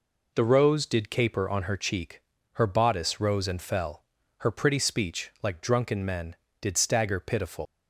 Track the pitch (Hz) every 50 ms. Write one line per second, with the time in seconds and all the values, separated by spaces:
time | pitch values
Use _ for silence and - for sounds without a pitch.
0 | _ _ _ _ _ _ _ - 117 113 131 135 147 147 151 151 139 - - 113
1 | 104 - - - 120 110 - 104 95 95 101 101 87 - 101 - - - 110 92
2 | 82 _ - - _ _ _ _ _ _ _ - 117 98 92 113 113 120 107 87
3 | 80 - - - 104 104 101 101 92 95 90 90 - - 107 95 85 78 - -
4 | _ _ _ _ _ _ _ _ - 117 - - - 147 139 135 - - - 127
5 | 107 85 - - - - _ _ - 107 90 - - - 123 120 117 - 117 101
6 | 95 95 92 87 82 82 87 _ _ _ _ _ - 104 90 - - - 120 113
7 | 113 98 101 90 _ - - 110 92 - - - 78 _ _ _ _